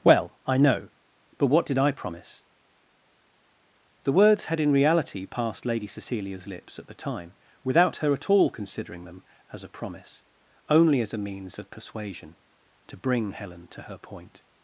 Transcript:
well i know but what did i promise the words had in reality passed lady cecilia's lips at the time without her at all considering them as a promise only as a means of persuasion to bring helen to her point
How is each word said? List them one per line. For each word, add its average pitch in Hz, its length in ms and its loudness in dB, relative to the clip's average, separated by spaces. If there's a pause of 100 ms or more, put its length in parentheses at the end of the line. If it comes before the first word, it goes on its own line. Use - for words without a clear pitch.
well 107 440 6
i 131 100 2
know 120 320 4 (480)
but 143 100 2
what 156 180 4
did 131 120 -2
i 139 140 2
promise - 520 -12 (1600)
the 139 80 2
words 208 340 4
had 160 140 -2
in 147 120 2
reality 139 540 2
passed 117 400 -6
lady 117 200 -2
cecilia's 98 640 -8
lips - 320 -12
at - 80 -16
the - 60 -16
time 90 400 -8 (300)
without 156 340 4
her 147 160 0
at - 160 -6
all 190 200 6
considering 95 560 -10
them 90 200 -16 (280)
as 98 120 -12
a 92 40 -16
promise - 560 -14 (460)
only 151 320 6
as 107 100 -4
a 113 60 -6
means 98 400 -8
of 101 120 -12
persuasion 101 640 -12 (520)
to - 80 -16
bring 113 360 -2
helen 87 360 -12
to - 160 -16
her 95 140 -12
point - 440 -16 (220)